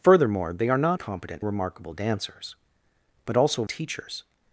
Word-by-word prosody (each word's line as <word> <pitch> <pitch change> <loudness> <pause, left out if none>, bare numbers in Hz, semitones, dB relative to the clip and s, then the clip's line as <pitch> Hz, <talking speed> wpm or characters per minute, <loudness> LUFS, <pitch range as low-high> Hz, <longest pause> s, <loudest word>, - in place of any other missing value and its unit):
Furthermore, 105 - +7
they 115 +7 0
are 130 - +5
not 165 +6 +3
competent 100 - -7
remarkable 95 -5 -5
dancers, 105 +3 -4 0.7
but 115 - -3
also 130 -3 +4
teachers. 155 +9 -6
110 Hz, 135 wpm, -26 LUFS, 95-145 Hz, 0.7 s, Furthermore